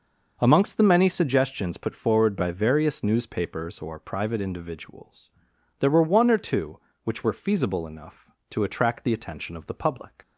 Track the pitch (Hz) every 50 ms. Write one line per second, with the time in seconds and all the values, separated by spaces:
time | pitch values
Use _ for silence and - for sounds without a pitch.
0 | _ _ _ _ _ _ _ _ 123 123 143 175 202 - - - 214 202 175 175
1 | 190 190 - - 170 131 127 131 135 - - - 98 87 87 - - - - -
2 | - 117 110 110 110 110 98 95 90 87 85 95 104 117 135 151 156 151 - -
3 | - 104 110 120 - - - 90 87 - - 82 82 85 - - 78 80 80 78
4 | _ - - 95 104 110 117 107 98 95 90 87 85 85 82 76 - - - -
5 | - _ - - - _ _ _ _ _ _ _ _ _ _ _ - 139 147 165
6 | 160 156 180 220 240 240 233 214 - - - 101 80 73 78 _ _ _ _ _
7 | _ 113 113 - - 113 98 - _ 202 208 180 139 101 92 87 82 80 78 78
8 | 76 85 - _ _ _ _ _ _ _ - 113 104 98 - - 123 117 117 -
9 | _ 131 113 - - - 80 78 - - 85 80 - - 113 _ - 160 131 -
10 | - - _ - - _ _